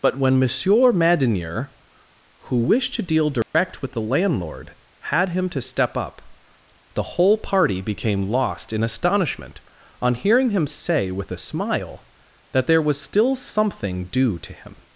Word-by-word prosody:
But - - +1
when 130 -1 +3
Monsieur 200 - +4
Madinier, 130 - 0 0.8
who 125 - -2
wished 225 - +1
to - - -2
deal 160 -3 +1
direct 150 +7 -2
with 135 - -5
the 120 -4 -4
landlord, 130 - -2 0.3
had 180 +5 +1
him 185 +1 -2
to 140 -6 -4
step 125 +1 0
up, - - -8 0.6
the - - -5
whole 195 +5 +5
party 185 - 0
became 100 -1 -3
lost 110 -6 -1
in 110 0 -1
astonishment 175 - -1 0.4
on 125 0 +1
hearing 235 - +2
him 195 -7 0
say 150 - +1
with 95 +1 -7
a - - -5
smile - - -1 0.5
that 130 -1 0
there 160 0 +4
was 150 -2 +2
still 225 - +2
something 190 - -1
due 120 -2 0
to - - -10
him. - - -19
140 Hz, 155 wpm, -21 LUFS, 115-185 Hz, 0.8 s, whole